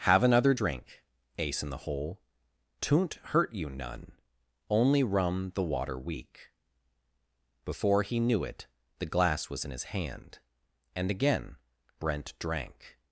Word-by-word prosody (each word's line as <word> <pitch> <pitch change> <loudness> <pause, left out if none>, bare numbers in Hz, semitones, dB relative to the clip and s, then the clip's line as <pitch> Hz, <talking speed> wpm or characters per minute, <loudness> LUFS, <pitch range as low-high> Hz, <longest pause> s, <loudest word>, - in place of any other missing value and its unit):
Have - - +8
another 125 +2 +7
drink, 65 - -3 0.3
Ace 75 -3 -1
In 75 -2 -6
The 65 - -8
Hole, 75 +6 -5 0.6
'twon't 165 +4 +3
hurt 165 -7 +1
you 80 -8 -4
none 65 -2 -9 0.6
only 130 +6 +5
rum 95 -3 0
the' 95 - +1
water 70 -6 -2
weak." 65 - -9 1.1
Before 100 0 +3
he 115 +4 -2
knew 115 -3 +2
it 65 - -11 0.3
the - - -2
glass 85 -1 +2
was - - -4
in 70 - -7
his 60 - -7
hand, - - -6 0.5
and 90 +1 -1
again 140 +9 +1 0.4
Brent 75 -2 -3
drank. - - -6
95 Hz, 135 wpm, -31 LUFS, 75-120 Hz, 1.1 s, Have